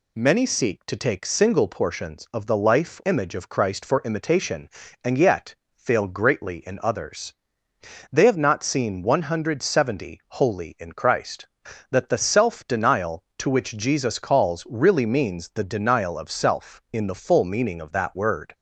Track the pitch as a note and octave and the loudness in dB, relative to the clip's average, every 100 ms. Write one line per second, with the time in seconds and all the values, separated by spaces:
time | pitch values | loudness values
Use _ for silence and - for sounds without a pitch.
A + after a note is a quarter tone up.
0 | _ A2+ B2 G#3 B3+ - A2+ E2 - A2+ | _ 2 4 4 2 0 -2 -2 -8 -4
1 | - G2 - - A3 F3 G2+ - F#2+ - | -2 -2 -6 2 4 4 0 0 -2 -2
2 | E2+ D2+ - A2+ G#2+ G#2+ G#2+ B2+ E3 - | -10 -10 -10 -10 -2 2 4 4 2 -6
3 | - D#3 F#2 F#2+ - - G2 G2+ - C3 | -2 -2 -2 -8 -6 0 0 -2 -2 -2
4 | A#2+ G#2 - F3 - D#2+ D2 - - _ | 0 -6 0 0 0 -8 -10 -20 -20 _
5 | B2 B2+ F3+ G#2+ - - _ _ - A2+ | -2 4 4 4 -4 -20 _ _ 0 0
6 | G2+ F#2+ A#2 D#3 F#2 E2+ F#2 G2+ A2 G#2+ | 0 2 2 2 -4 -10 -12 -4 -4 -4
7 | D#2 - - _ _ _ _ _ - - | -8 -12 -16 _ _ _ _ _ -20 -20
8 | - C3+ A3+ F#3 D3 D3 - C#3+ A2+ F#2 | -2 6 6 6 2 2 0 -2 -2 -2
9 | F#2 D#3 D3 E3 D#3 C#3+ - D#3+ B2+ G2 | 2 0 0 -4 -4 -4 0 0 0 -4
10 | D#2 - _ - C3 F#2 D#2+ - E2 - | -10 -16 _ 0 0 0 -10 -12 -16 -2
11 | B2 F#2+ - - - _ - - _ B2+ | 0 0 -4 -18 -20 _ -20 -20 _ -2
12 | - A#2+ - G#3 A3+ - - A#2 A2+ B2 | 0 -2 2 2 2 -2 -6 0 2 0
13 | E2+ E2 _ - D3 C3 - G#2+ A#2 D3+ | -2 -8 _ -6 0 0 -2 -4 -2 0
14 | B2 - - C#3+ F#2+ E2+ - A#2 E3+ E3+ | -2 -6 0 2 2 -2 -8 2 2 4
15 | A2+ C3+ A#2+ F2 - - G2 G#2+ G#2+ B2 | 0 0 0 -4 -8 -8 -6 -2 2 2
16 | F#2 D#2+ D#2+ - C3 E2+ - - _ A2+ | 0 -6 -10 -2 0 0 -6 -20 _ -6
17 | G2+ F#2 - E3+ F2+ G#2 A#2+ E2+ D#2 F#2+ | -4 -6 2 2 2 -2 -4 -6 -6 -4
18 | F#2 F2+ A2 E2 - - | -4 -2 -2 -2 -8 -20